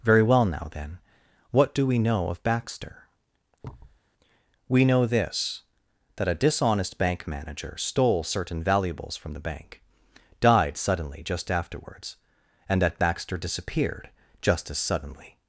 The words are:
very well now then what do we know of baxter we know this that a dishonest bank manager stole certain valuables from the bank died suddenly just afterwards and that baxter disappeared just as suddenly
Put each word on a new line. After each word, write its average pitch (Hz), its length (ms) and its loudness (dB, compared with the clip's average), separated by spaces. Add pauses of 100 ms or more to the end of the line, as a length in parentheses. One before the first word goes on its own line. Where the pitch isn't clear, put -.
very 117 200 8
well 123 220 6
now 78 260 -4
then 76 280 -10 (520)
what 131 240 4
do 139 100 2
we 127 140 2
know 107 300 0
of 90 120 -6
baxter - 640 -6 (1600)
we 131 160 6
know 127 200 4
this - 560 -2 (560)
that 90 120 0
a 87 60 0
dishonest 110 640 0
bank 90 300 -2
manager 73 500 -10
stole 113 460 0
certain 85 400 -4
valuables 95 540 -2
from - 160 -12
the 76 80 -10
bank - 400 -10 (580)
died 101 380 4
suddenly 76 440 -4
just 87 300 -6
afterwards - 640 -8 (540)
and 95 120 2
that 85 180 0
baxter 85 380 -2
disappeared - 720 -4 (320)
just - 300 0
as 69 80 -6
suddenly 71 560 -6 (140)